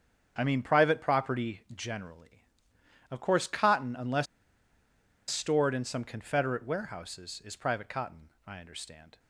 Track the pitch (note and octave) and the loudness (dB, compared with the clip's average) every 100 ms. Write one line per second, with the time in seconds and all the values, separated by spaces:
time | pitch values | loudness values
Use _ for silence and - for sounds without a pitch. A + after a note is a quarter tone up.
0 | _ _ _ - C3+ C3+ - D3+ D3+ D#3 | _ _ _ -2 2 0 4 6 6 4
1 | - C3+ - B2 A#2 G#2 _ G#2+ A#2 A2 | 4 2 2 -2 -2 -6 _ -10 -8 -8
2 | F2+ E2 E2 _ _ _ _ _ _ _ | -8 -16 -20 _ _ _ _ _ _ _
3 | _ C3 - F3+ - - G#3+ F3+ C3 A#2+ | _ -6 2 2 2 2 4 4 0 -6
4 | B2 C3+ - _ _ _ _ _ _ _ | 0 0 -2 _ _ _ _ _ _ _
5 | _ _ - - - D3+ C#3 B2+ A#2+ C3 | _ _ -8 -6 2 4 4 0 -2 -6
6 | A#2 A2 - D3 C3 B2 A#2 F3 G#3+ F#2 | -6 -10 0 0 2 -2 -2 -6 -6 -10
7 | E2+ - F2 - G#2 - C3+ A2+ - C3+ | -12 -14 -14 -14 -14 -4 -2 -2 -4 -8
8 | A#2 E2+ D2+ _ - F#2+ E2+ D#2+ - D#2+ | -8 -12 -20 _ -16 -14 -14 -14 -14 -18
9 | D#2+ - | -20 -20